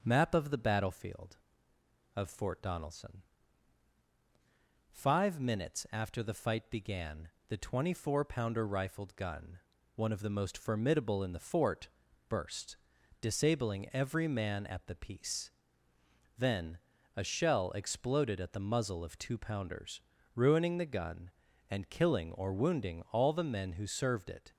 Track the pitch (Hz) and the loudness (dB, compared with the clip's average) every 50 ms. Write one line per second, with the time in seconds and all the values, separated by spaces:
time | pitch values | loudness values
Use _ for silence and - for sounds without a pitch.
0 | - 117 117 139 165 - - 165 147 147 143 120 - 113 104 101 98 92 - - | 4 6 6 6 6 6 4 2 2 2 -2 2 4 4 4 4 4 2 -2 -4
1 | - 92 92 - 90 92 - _ _ _ _ _ _ _ _ _ _ _ _ _ | -10 -10 -10 -10 -14 -16 -18 _ _ _ _ _ _ _ _ _ _ _ _ _
2 | _ _ _ 101 101 - - - 107 95 82 - - 98 87 85 78 78 - - | _ _ _ -4 -4 -4 -4 -2 -2 -2 -2 -2 -4 -4 -2 -2 -4 -6 -10 -12
3 | - - - 95 - _ _ _ _ _ _ _ _ _ _ _ _ _ _ _ | -14 -16 -16 -18 -20 _ _ _ _ _ _ _ _ _ _ _ _ _ _ _
4 | _ _ _ _ _ _ _ _ _ _ _ _ _ _ _ _ _ _ - - | _ _ _ _ _ _ _ _ _ _ _ _ _ _ _ _ _ _ -20 0
5 | - 135 147 175 202 208 175 151 131 123 113 98 85 - _ - - - - 110 | 2 4 4 4 4 2 0 0 0 0 0 0 -2 -6 _ -10 -8 -6 -4 -4
6 | 110 - - 123 110 113 104 - - 117 110 113 - _ - 110 98 - 101 90 | -4 -4 -4 -4 -4 -4 -6 -2 0 0 0 0 -2 _ -6 -6 -4 -2 -4 -2
7 | 85 78 78 78 80 82 _ _ _ _ 113 101 - - - 123 147 180 175 - | -4 -4 -6 -10 -12 -14 _ _ _ _ -6 -6 -4 -2 0 2 2 2 0 0
8 | - 151 143 143 147 - - 123 117 117 113 113 110 101 101 95 95 95 - - | 0 0 2 2 0 0 -2 -2 -2 0 0 0 0 2 0 0 0 -2 -4 -8
9 | 101 90 - - 98 90 80 76 78 80 87 90 _ _ _ _ _ _ _ - | -10 -10 -6 -6 -4 -4 -4 -6 -10 -14 -16 -18 _ _ _ _ _ _ _ -2
10 | 110 110 110 95 101 107 101 101 98 92 - - - - 110 107 107 135 160 151 | 0 0 0 0 -2 0 0 0 0 -2 -4 -6 -2 -2 0 2 4 4 4 4
11 | 117 107 104 98 98 92 87 85 - - - 170 147 107 85 - - - _ _ | 2 2 0 0 0 -2 -4 -8 -6 0 2 4 4 4 2 -2 -8 -20 _ _
12 | _ _ _ _ _ _ 113 95 73 - - - - - - _ _ _ _ _ | _ _ _ _ _ _ -2 -2 -2 -4 -8 -10 -10 -12 -16 _ _ _ _ _
13 | _ _ - _ - 113 - - - 151 165 151 127 107 101 98 101 - - 131 | _ _ -12 _ -2 -2 2 4 4 4 4 4 0 -2 -2 -4 -6 -4 -2 -2
14 | 139 135 - 160 165 160 139 113 107 104 101 101 101 - 90 87 _ - 90 - | -2 0 0 0 0 2 2 2 2 0 0 -2 -4 -4 -8 -8 _ -10 -10 -10
15 | - - 98 - - - - - - - _ _ _ _ _ _ _ _ _ _ | -8 -12 -12 -8 -6 -6 -6 -6 -6 -10 _ _ _ _ _ _ _ _ _ _
16 | _ _ _ _ _ _ _ - 127 127 117 92 82 80 85 85 _ _ _ _ | _ _ _ _ _ _ _ 0 2 2 2 2 -2 -4 -8 -12 _ _ _ _
17 | _ _ _ 101 98 - - - 170 165 143 107 92 90 - 104 101 - - - | _ _ _ -4 -4 -2 0 2 4 4 4 4 2 0 -2 -4 -6 -6 -8 -4
18 | - 123 135 147 147 113 101 90 90 - - 107 98 101 117 120 110 - 92 85 | -2 2 2 4 4 2 0 -2 -4 -6 -4 -4 0 2 2 2 2 0 -4 -4
19 | 85 85 - - - - 120 107 - - 107 101 95 85 - - - - - - | -6 -8 -8 -12 -6 -6 -4 -6 -4 -4 -4 -4 -4 -6 -8 -10 -10 -12 -14 -16
20 | _ _ _ _ _ _ _ 120 123 139 156 160 170 175 175 175 175 151 123 95 | _ _ _ _ _ _ _ 6 8 8 8 8 6 2 2 0 -2 -2 -2 -2
21 | 85 82 85 85 87 92 _ _ _ _ _ _ _ _ 98 98 92 _ - - | -2 -2 -6 -8 -12 -16 _ _ _ _ _ _ _ _ -4 -4 -4 _ 0 4
22 | 165 175 143 95 80 82 87 90 95 98 95 95 127 170 180 139 98 90 82 85 | 4 4 4 2 0 -4 -4 -4 -2 -2 0 2 2 2 2 0 -2 -4 -6 -6
23 | - - - 113 127 147 156 175 170 151 117 98 95 95 82 90 107 101 - - | -8 -2 2 4 4 4 4 2 -2 0 -2 -2 -2 -4 -4 -6 -6 -6 -4 -2
24 | 139 127 123 107 - - 85 - _ - _ | 0 0 0 -2 -4 -8 -12 -12 _ -20 _